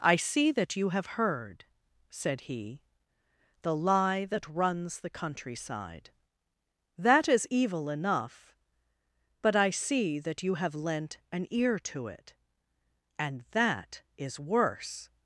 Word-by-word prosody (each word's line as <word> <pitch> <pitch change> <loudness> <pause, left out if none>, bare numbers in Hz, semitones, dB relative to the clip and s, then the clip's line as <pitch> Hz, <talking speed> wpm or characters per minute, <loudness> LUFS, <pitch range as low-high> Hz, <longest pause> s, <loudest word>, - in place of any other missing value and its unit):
"I 170 - +9
see 295 - +3
that 230 - 0
you 195 0 +1
have 190 0 -1
heard," 130 - -2 0.4
said 135 -2 -3
he, 120 0 -9 0.8
"the 165 -1 0
lie 190 +3 +3
that 210 -2 -4
runs 175 +1 -1
the 175 - -9
countryside. 115 - -8 0.9
That 260 - +7
is 245 -5 +5
evil 220 -12 +1
enough. 155 +7 -3 0.9
But 215 -1 +5
I 200 -1 +7
see 190 - 0
that 160 +2 -5
you 190 0 0
have 175 -2 -2
lent 155 0 -4
an 180 +1 -3
ear 240 -1 +2
to 135 -6 -7
it; 100 - -15 0.8
and 135 -5 -4
that 230 +1 +1 0.2
is 135 -1 -8
worse." 210 +12 0
175 Hz, 130 wpm, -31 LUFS, 150-205 Hz, 0.9 s, I